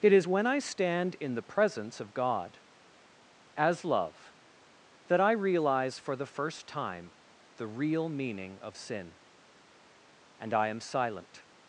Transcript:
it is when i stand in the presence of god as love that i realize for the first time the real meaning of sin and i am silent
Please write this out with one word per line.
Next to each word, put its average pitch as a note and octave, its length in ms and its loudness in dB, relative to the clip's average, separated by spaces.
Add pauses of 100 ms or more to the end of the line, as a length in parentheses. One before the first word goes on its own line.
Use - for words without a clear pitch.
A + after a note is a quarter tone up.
it G#3 100 8
is F#3+ 160 8
when F#3+ 200 2
i C4+ 140 2
stand F3+ 560 -2
in C3+ 180 -4
the A#2 80 -2
presence B2 580 0
of G#2+ 140 -10
god A2+ 460 -2 (920)
as E3 300 0
love G#2 500 -2 (760)
that F3 120 4
i G3+ 120 6
realize D#3 680 2
for C#3 180 -4
the C3+ 100 -6
first - 400 -6
time F#2 480 -8 (440)
the A2+ 100 -6
real D#3 400 -2
meaning G#2 520 -6
of - 180 -12
sin F#2 420 -10 (1200)
and G#2+ 140 -4
i G#2+ 140 4
am A2 120 -4
silent A2+ 640 -4 (240)